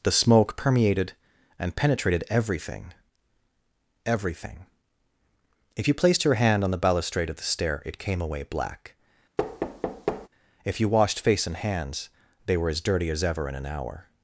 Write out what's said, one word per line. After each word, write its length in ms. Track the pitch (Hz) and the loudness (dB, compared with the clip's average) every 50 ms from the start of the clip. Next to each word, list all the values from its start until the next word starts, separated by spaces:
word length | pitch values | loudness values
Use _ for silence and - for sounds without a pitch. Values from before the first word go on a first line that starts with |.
| - | 2
The 80 | 98 | 2
smoke 460 | - - - 120 117 113 104 - - | 2 4 6 8 8 8 6 4 -2
permeated 560 | - - 139 131 123 113 104 98 95 92 - - _ _ _ _ _ _ _ _ _ | -2 0 2 4 4 4 4 4 2 -2 -4 -6 _ _ _ _ _ _ _ _ _
and 160 | 90 90 - | -6 -6 -2
penetrated 480 | - - 147 135 - - 98 87 82 - - | 0 2 2 2 2 2 0 0 0 -2 0
everything 640 | 107 120 110 110 92 - - - - 50 53 85 - _ _ _ _ _ _ _ _ _ _ _ _ _ _ _ _ _ _ _ _ _ _ | 0 0 0 0 -4 -4 -4 -10 -10 -10 -12 -16 -20 _ _ _ _ _ _ _ _ _ _ _ _ _ _ _ _ _ _ _ _ _ _
everything. 640 | 113 117 104 101 90 82 - - - - 73 90 _ _ _ _ _ _ _ _ _ _ _ _ _ _ _ _ _ _ _ _ _ _ | -2 -2 -2 -2 -6 -6 -6 -12 -14 -14 -16 -20 _ _ _ _ _ _ _ _ _ _ _ _ _ _ _ _ _ _ _ _ _ _
If 120 | - 107 | -2 0
you 60 | 143 143 | 0 2
placed 320 | - - 180 175 - - | 4 4 4 4 4 2
your 80 | 156 131 | 2 2
hand 300 | 110 120 113 107 101 98 | 4 4 4 4 4 2
on 80 | 92 | 0
the 60 | 92 | 0
balustrade 520 | 87 95 92 90 87 82 - - 90 85 80 | 2 2 2 2 2 0 -2 -4 -4 -4 -4
of 60 | 78 | -6
the 80 | - - | -8 -6
stair 400 | - - - 90 80 73 71 - | -6 -4 -2 -2 -4 -4 -4 -8
it 140 | 67 - _ | -12 -12 _
came 200 | - 104 95 87 | -6 -4 -4 -4
away 220 | 85 78 78 71 | -4 -6 -6 -8
black; 540 | 69 _ 78 76 62 - - - _ - _ _ _ _ _ _ _ _ _ - - - - - - - - - - - - - - - - - - _ _ _ _ _ _ _ _ | -8 _ -6 -6 -6 -6 -10 -14 _ -20 _ _ _ _ _ _ _ _ _ -4 -4 -4 -6 -8 -8 -8 -6 -6 -8 -8 -8 -4 -4 -4 -4 -4 -12 _ _ _ _ _ _ _ _
if 140 | 101 - - | -6 -2 0
you 100 | 110 104 | 0 2
washed 300 | 110 110 107 101 - - | 4 4 4 2 0 0
face 260 | - 120 107 - - | 2 2 2 2 0
and 120 | 104 82 | -4 -6
hands 520 | - - 107 98 87 76 69 - - - - _ _ _ _ _ _ _ | -4 -4 -4 -2 -2 -4 -6 -8 -10 -12 -14 _ _ _ _ _ _ _
they 100 | - 92 | 0 0
were 120 | 85 82 82 | 2 2 0
as 120 | 78 78 | -2 -2
dirty 300 | - 107 98 87 85 80 | -2 0 0 0 0 -2
as 120 | 78 78 92 | -2 0 0
ever 240 | 85 80 80 73 | -2 0 -2 -4
in 60 | 69 67 | -6 -6
an 140 | 67 69 | -6 -6
hour. 420 | 71 76 73 65 57 - 85 - _ _ _ | -6 -6 -6 -8 -8 -10 -12 -18 _ _ _